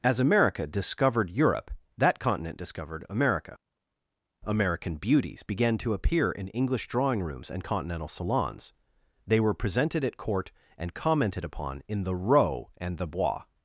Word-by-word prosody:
As 125 0 +4
America 140 - +5
discovered 100 - +1
Europe, - - +2 0.3
that - - +4
continent 80 0 -2
discovered - - -9
America. - - 0 0.9
American 100 -5 0
beauties 125 - +1
began 115 +2 +1
to 115 0 -1
appear 160 - +1
in 95 -1 -8
English 125 +4 -1
drawing 125 -3 +1
rooms 70 -8 -6
and - - -6
Continental 85 -2 -4
salons. - - -2 0.5
They 110 +3 +4
were 110 -2 +3
presented 150 - 0
at 130 - -1
court 95 -4 -3 0.3
and 85 +1 -7
commented 150 - +1
upon 70 -2 -7
in 105 -2 -3
the 95 0 -2
Row 95 - +3
and 90 0 -6
the 90 - -3
Bois. 75 - -2
105 Hz, 150 wpm, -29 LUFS, 85-125 Hz, 0.9 s, America